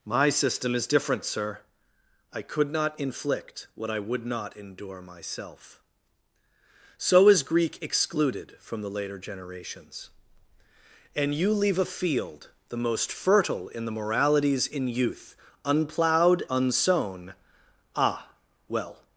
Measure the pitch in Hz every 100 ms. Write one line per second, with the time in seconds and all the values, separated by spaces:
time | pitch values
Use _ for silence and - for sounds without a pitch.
0 | 107 120 147 139 135 - 123 120 - 143
1 | - 117 - 110 107 104 _ _ _ _
2 | _ _ _ 117 - 151 147 156 151 -
3 | 139 - 143 127 - - - - 110 110
4 | 101 123 117 120 104 107 101 92 101 92
5 | 90 87 - - 95 73 - - _ _
6 | _ _ _ _ _ _ _ _ - _
7 | - 185 202 185 135 165 165 - 156 -
8 | - 147 147 101 82 - - 110 101 101
9 | 98 98 101 95 90 90 85 92 80 -
10 | - - _ - _ _ _ _ - -
11 | _ 151 143 147 196 208 202 180 190 -
12 | 180 131 90 76 - _ _ 120 120 113
13 | - - 185 202 175 101 92 117 113 110
14 | 107 113 143 147 143 135 - 147 131 120
15 | 120 - - - - _ 139 147 151 -
16 | 160 160 175 175 - 131 127 120 - 175
17 | 104 92 90 - _ _ _ _ _ -
18 | 127 90 - _ _ _ _ 113 87 -
19 | _